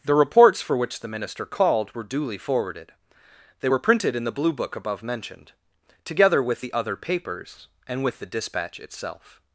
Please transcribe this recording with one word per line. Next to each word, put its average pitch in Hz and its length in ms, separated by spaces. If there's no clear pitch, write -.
The 147 120
reports 180 460
for 151 140
which 123 240
the - 80
minister 107 380
called 117 480
were 117 100
duly 120 340
forwarded. 92 540
They 135 100
were 131 140
printed 214 340
in 120 80
the 117 80
Blue 151 220
book 123 240
above 104 260
mentioned, 110 480
together 170 360
with 120 220
the 123 140
other 113 220
Papers, - 720
and 131 160
with 127 140
the - 80
dispatch 92 520
itself. - 600